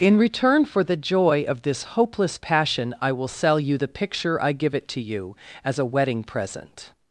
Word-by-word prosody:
In 200 +3 +7
return 255 +6 +4
for 195 -7 +1
the 180 -1 -1
joy 160 -2 +3
of 130 -4 -3
this 140 -1 -2
hopeless 230 -6 0
passion 140 -7 +1
I 135 0 +2
will 130 0 -4
sell 155 +2 +2
you 145 -1 0
the 140 0 -2
picture 175 -5 -3
I 145 - +2
give 145 0 -1
it 140 - -4
to 130 - -5
you 105 -4 -8 0.3
as 135 +1 -2
a 135 - +1
wedding 130 -3 0
present." 100 -2 -9
145 Hz, 205 wpm, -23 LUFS, 130-180 Hz, 0.3 s, In